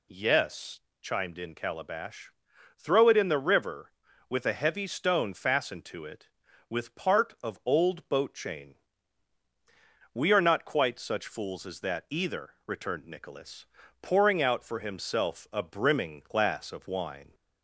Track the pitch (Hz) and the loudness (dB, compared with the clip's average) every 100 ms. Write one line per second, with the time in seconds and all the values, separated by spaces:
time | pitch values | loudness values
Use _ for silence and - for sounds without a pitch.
0 | _ 92 107 151 82 - - - _ _ | _ -2 4 4 2 -6 -14 -16 _ _
1 | - 110 92 85 87 80 98 80 78 80 | -4 -4 -4 -6 -10 -6 -6 -6 -8 -8
2 | 90 - - _ _ _ - _ - 190 | -10 -12 -20 _ _ _ -20 _ 2 6
3 | 233 214 190 147 143 196 101 73 - _ | 8 6 4 2 4 2 2 -10 -14 _
4 | _ _ _ 123 120 104 156 175 196 - | _ _ _ -2 -2 0 -2 -2 -8 -4
5 | 185 175 110 92 131 135 - 90 - 85 | 0 2 0 -2 0 0 -2 -12 -12 -12
6 | 76 78 _ _ _ _ _ 117 117 - | -12 -14 _ _ _ _ _ -6 -6 -4
7 | 190 208 226 - 117 98 - 147 175 170 | 2 4 2 -6 -10 -6 2 4 2 -2
8 | _ 139 139 - 107 78 71 69 _ _ | _ 0 0 -6 -8 -10 -14 -20 _ _
9 | _ _ _ _ _ _ _ _ _ _ | _ _ _ _ _ _ _ _ _ _
10 | - 117 165 208 170 160 - 151 127 117 | -12 -2 4 6 6 4 2 2 2 2
11 | - 107 - - 101 92 95 82 95 85 | -4 -4 -4 -6 -4 -4 -8 -6 -4 -4
12 | _ 156 180 87 67 _ - 95 101 85 | _ -4 -4 -6 -10 _ -8 -6 -4 -6
13 | 76 76 - 71 - - - _ - _ | -8 -16 -14 -16 -16 -20 -20 _ -20 _
14 | - 190 208 190 131 120 - 113 104 92 | 0 4 4 4 2 0 -4 -6 -6 -8
15 | - 117 92 - - 107 85 101 127 151 | -2 0 0 -4 -6 -6 -6 0 2 2
16 | 85 73 _ 110 104 78 - 76 - 92 | -2 -10 _ 2 2 0 -8 -12 -6 -4
17 | 82 69 69 _ _ _ | -4 -8 -18 _ _ _